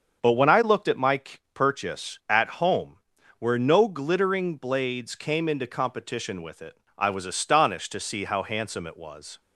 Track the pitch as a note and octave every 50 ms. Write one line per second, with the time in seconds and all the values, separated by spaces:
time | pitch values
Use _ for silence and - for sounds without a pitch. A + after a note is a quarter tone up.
0 | _ _ _ _ - A#2+ A#2+ A#2+ C#3 D3 E3+ G#3+ A#3 G#3+ G#3+ G3 _ E3 - -
1 | C3 C3 C#3 C#3 _ - - _ _ _ _ - C3+ C#3 C3+ - - F2 D2+ -
2 | - - - - _ - G#2+ A2 A2+ - - - E3+ F3+ E3+ G#2 D#2+ C#2+ D2 _
3 | _ _ _ _ _ _ _ _ A2+ A#2 A#2+ A#2+ B2 C3+ D#3+ G3 A3+ A3+ F3 C#3+
4 | C#3 D3+ F3+ F3+ G3 F#3+ F#3+ F#3+ F3+ F3+ E3 C3 - B2 C3 C3+ C3 B2+ B2 B2
5 | A#2+ - - _ - D3+ D3+ D#3+ E3 D#3+ D3+ C3+ B2+ A#2 - - C3 B2 - A#2+
6 | - - B2+ A#2 - - G2 F2+ E2 D#2+ D#2+ _ E2 D#2 _ _ _ _ _ -
7 | G2+ G2+ F#2+ F#2+ F2+ F2+ - - - - D3 D3+ D#3 A#2+ F2+ D#2+ - - - G2
8 | - - - G#2 G2 F2+ G#2 G2 F2+ - A2 G#2+ A2 G2 - G2+ F2 D#2+ D2+ D#2+
9 | E2 D2+ D2 D2 D2+ - - _ _ _ _